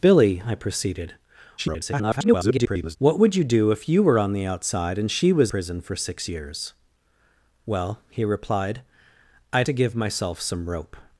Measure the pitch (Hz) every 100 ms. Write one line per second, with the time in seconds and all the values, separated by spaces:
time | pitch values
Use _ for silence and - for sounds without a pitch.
0 | 180 185 104 90 113 104 104 - 101 85
1 | 85 - _ _ - - - 78 - -
2 | 104 - 214 196 101 - 120 95 80 -
3 | 139 170 220 190 139 117 107 107 - 175
4 | 190 113 101 101 95 90 - 95 87 95
5 | 107 - 175 175 113 98 87 87 - 95
6 | - - - 82 73 80 - _ _ _
7 | _ _ _ _ _ _ - 98 90 107
8 | _ - 107 101 - 101 95 117 - _
9 | _ _ _ _ _ 127 127 131 123 117
10 | 104 - 92 85 - 90 85 87 78 -
11 | -